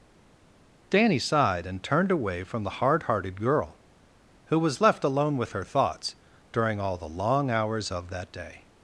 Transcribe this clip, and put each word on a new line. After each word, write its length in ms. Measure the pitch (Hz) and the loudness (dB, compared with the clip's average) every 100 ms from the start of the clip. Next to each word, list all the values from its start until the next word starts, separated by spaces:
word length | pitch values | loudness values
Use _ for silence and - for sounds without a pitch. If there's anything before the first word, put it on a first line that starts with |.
| _ _ _ _ _ _ _ _ _ | _ _ _ _ _ _ _ _ _
Danny 260 | 190 233 139 | 4 4 2
sighed 480 | - 151 117 87 90 | 2 4 4 2 -4
and 160 | 95 | -8
turned 300 | - 147 190 | 0 0 2
away 320 | 175 104 87 | 0 0 -4
from 200 | 92 117 | -6 -4
the 180 | 98 - | -6 0
hard 220 | 127 160 | 2 2
hearted 360 | - 110 95 92 | 0 -2 -2 -4
girl, 400 | 113 143 85 - _ _ _ _ _ - - | 0 0 -2 -12 _ _ _ _ _ -20 -2
who 120 | 160 | 0
was 220 | 165 127 | 0 4
left 240 | 214 - 147 | 2 4 0
alone 320 | 135 151 139 | 0 0 0
with 160 | 110 | -2
her 100 | 104 | -6
thoughts 520 | 90 139 107 - - - - - _ | -2 0 0 -2 -12 -14 -20 -20 _
during 300 | 120 113 104 | -2 -2 -2
all 160 | 98 90 | -4 -4
the 100 | 78 | -8
long 420 | 82 104 139 139 | -4 0 2 2
hours 400 | 113 107 110 101 | 0 0 -4 -4
of 200 | 90 90 | -6 -6
that 260 | 90 90 | -10 -10
day. 360 | 92 82 - - _ | -12 -14 -16 -20 _